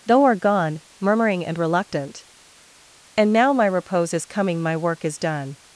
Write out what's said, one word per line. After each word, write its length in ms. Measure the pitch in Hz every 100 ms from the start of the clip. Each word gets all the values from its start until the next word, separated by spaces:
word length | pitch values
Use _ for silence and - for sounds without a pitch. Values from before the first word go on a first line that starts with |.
Though 200 | - 247
are 120 | 277
gone! 460 | 202 202 202 160 151 - -
murmuring 460 | 190 220 226 180
and 140 | 160 165
reluctant! 640 | 165 170 208 151 139 - - _ - _ _ _ _ _ _
And 160 | - 208
now 220 | 220 262
my 140 | 269 208
repose 480 | 185 - 180 170
is 100 | 170
coming 340 | - 202 196 165
my 160 | 165
work 300 | 160 170 165
is 140 | 160 151
done! 380 | 165 151 139 143 -